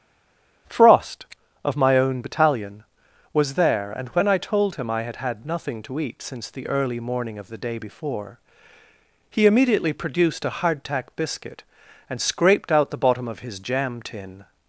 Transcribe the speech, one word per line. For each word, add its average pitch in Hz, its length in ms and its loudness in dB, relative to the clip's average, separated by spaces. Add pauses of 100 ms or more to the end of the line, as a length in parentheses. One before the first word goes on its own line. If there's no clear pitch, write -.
(680)
Frost, - 580 6 (380)
of 139 120 -2
my 135 200 4
own 131 260 2
battalion, 110 600 0 (480)
was 143 220 0
there, 117 380 0
and 127 180 -8
when 175 160 0
I 196 120 2
told 202 380 -2
him 117 140 -6
I 113 140 -2
had 117 140 -8
had 120 280 -6
nothing 147 380 -6
to 135 160 -8
eat 135 220 -8
since - 280 -12
the - 180 -10
early 131 320 -2
morning 117 380 -6
of 98 100 -12
the 110 100 -12
day 117 200 -6
before, 107 640 -8 (920)
he 214 160 4
immediately 214 460 4
produced 160 520 0
a 123 60 0
hardtack 147 680 -4
biscuit - 480 -8 (440)
and 123 120 -6
scraped - 500 2
out 151 200 4
the 143 60 -6
bottom 123 320 2
of 110 120 -10
his 104 200 -10
jam 123 400 -4
tin. 95 440 -12 (240)